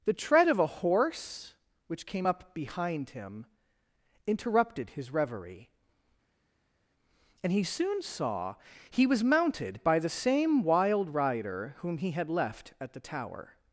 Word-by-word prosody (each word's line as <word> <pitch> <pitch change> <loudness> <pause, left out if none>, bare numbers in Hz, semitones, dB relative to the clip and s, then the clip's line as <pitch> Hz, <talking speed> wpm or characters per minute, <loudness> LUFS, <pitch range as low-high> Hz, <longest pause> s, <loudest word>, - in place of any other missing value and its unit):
The 215 - +3
tread 320 +8 +6
of 310 - +4
a 155 - +1
horse 200 - 0 0.3
which 165 0 -9
came 185 -2 -3
up 185 0 -2
behind 160 -2 -5
him, 105 +3 -13 0.8
interrupted 230 +2 +1
his 135 -4 -10
reverie, 110 - -4 1.7
and 180 - 0
he 205 +1 +3
soon 370 - -2
saw - - -5 0.3
he 255 +1 +4
was 260 -4 +2
mounted 280 - +2
by 160 0 +5
the 170 +1 -2
same 275 - +2
wild 185 0 +3
rider 125 -4 -2
whom 175 -2 -5
he 185 +1 -3
had 165 0 -4
left 110 -11 -3
at - - -11
the - - -14
tower. - - -10
175 Hz, 140 wpm, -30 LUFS, 150-235 Hz, 1.7 s, tread